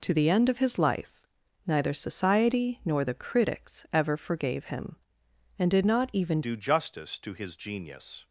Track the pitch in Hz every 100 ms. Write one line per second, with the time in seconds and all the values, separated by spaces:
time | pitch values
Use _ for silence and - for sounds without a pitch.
0 | - 151 151 202 240 247 262 - 151 -
1 | - _ _ _ _ _ - 151 139 143
2 | 160 - 185 208 233 247 247 240 165 147
3 | 131 123 - 240 226 - - - - 160
4 | 151 151 - 165 135 139 - 127 - -
5 | _ _ _ _ _ - 180 190 190 233
6 | 254 196 165 156 123 113 127 160 - -
7 | 78 - 110 90 98 - 107 104 80 67
8 | - - _